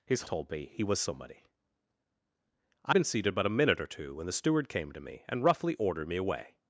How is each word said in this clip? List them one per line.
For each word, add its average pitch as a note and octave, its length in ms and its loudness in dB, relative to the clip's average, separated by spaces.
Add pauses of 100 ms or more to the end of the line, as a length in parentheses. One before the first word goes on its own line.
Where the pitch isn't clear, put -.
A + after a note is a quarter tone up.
His B2+ 180 0
told D#2+ 260 -4
me D2+ 240 -6
he G#2+ 100 -2
was G2 160 2
somebody. C2+ 440 -6 (1400)
I D3 100 4
been F3+ 120 6
seated G2+ 300 2
but G2 120 2
a G2+ 40 4
minute A2 300 4
or D2+ 60 -4
two C#2+ 280 -10
when D2+ 120 -6
the - 60 -2
steward D#3 360 0
came D2+ 240 -4
to D2 80 -10
me - 280 -12
and B2 160 -2
roughly E3+ 320 2
ordered D#2+ 320 0
me E2+ 80 -2
away. F2+ 400 -4 (140)